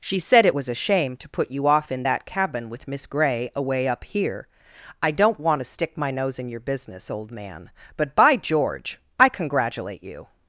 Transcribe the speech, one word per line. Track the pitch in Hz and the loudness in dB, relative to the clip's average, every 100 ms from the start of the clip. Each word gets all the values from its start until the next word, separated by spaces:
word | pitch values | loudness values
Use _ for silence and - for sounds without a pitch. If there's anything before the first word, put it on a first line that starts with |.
She | - 190 | -2 -2
said | - 240 | 6 6
it | 202 | 6
was | 143 131 | 2 -4
a | |
shame | 120 - 196 135 127 | -4 2 2 0 -6
to | - | -8
put | - 151 | -4 -4
you | 139 143 | 0 4
off | 151 - | 4 2
in | 127 | -4
that | 131 123 - | 0 -2 -4
cabin | 190 190 123 117 | -4 -2 -4 -6
with | 120 - | -10 -8
Miss | 139 - | -8 -4
Gray | 143 147 120 123 - | 0 0 0 -4 -4
away | 135 131 131 | -2 0 0
up | 120 | -2
here. | - 208 165 101 - _ _ - - - | -4 -2 -2 -4 -12 _ _ -20 -20 -4
I | 160 | -2
don't | 151 214 - | 4 2 4
want | 160 147 | 0 0
to | |
stick | 127 - 160 - | -2 -4 -4 -4
my | 143 | -4
nose | 131 135 131 | -2 -4 -4
in | 123 | -8
your | 117 | -8
business, | 127 135 - 92 - | -4 -4 -6 -8 -6
old | 107 110 | -6 -8
man, | 117 101 82 - - - - | -12 -12 -14 -18 -20 -18 -4
but | 147 - | 0 6
by | 269 247 | 6 4
George! | - 156 120 67 - - _ - | 2 2 2 -2 -10 -14 _ 2
I | 262 | 2
congratulate | - 156 139 117 - 98 92 | 4 -2 0 0 -4 -8 -10
you! | 95 76 - _ | -12 -14 -16 _